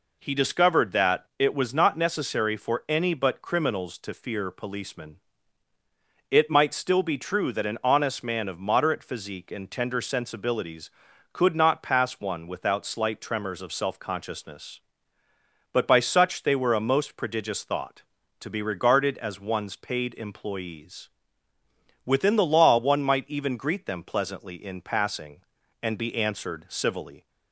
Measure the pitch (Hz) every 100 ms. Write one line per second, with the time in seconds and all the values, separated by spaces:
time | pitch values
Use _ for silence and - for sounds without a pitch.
0 | _ _ - 139 131 - 180 160 110 101
1 | 92 92 _ _ 151 143 123 135 190 160
2 | 165 - 135 123 107 107 - 113 - 156
3 | 180 156 135 - - 170 147 101 90 -
4 | - 110 - 110 95 - 104 101 95 -
5 | 78 87 _ _ _ _ _ _ _ _
6 | _ _ _ 139 156 147 151 - - 185
7 | 165 139 - 202 156 110 104 113 127 143
8 | 143 - 120 113 101 85 98 117 151 135
9 | - 120 98 92 - 101 95 - 123 123
10 | - 131 117 110 120 117 85 80 - _
11 | _ _ _ - 180 160 160 151 - 131
12 | 127 - 98 85 82 90 104 101 - -
13 | 110 110 - 113 101 87 90 - 98 -
14 | - 90 87 80 - 73 - - _ _
15 | _ _ _ _ _ _ _ 127 120 123
16 | 123 180 180 - - 139 123 110 113 139
17 | - - 117 113 107 101 - 85 65 -
18 | _ _ _ _ 107 107 107 95 120 135
19 | 139 135 110 95 101 110 101 - - 127
20 | 123 113 107 95 107 98 90 80 76 -
21 | - _ _ _ _ _ _ _ _ _
22 | - 135 196 220 165 156 156 120 120 143
23 | 139 135 - 143 135 120 139 190 - 90
24 | - 104 95 98 98 90 101 92 - 113
25 | 104 - 76 73 _ _ _ _ 113 104
26 | 113 117 107 101 92 80 80 - 120 92
27 | 76 73 _ _ _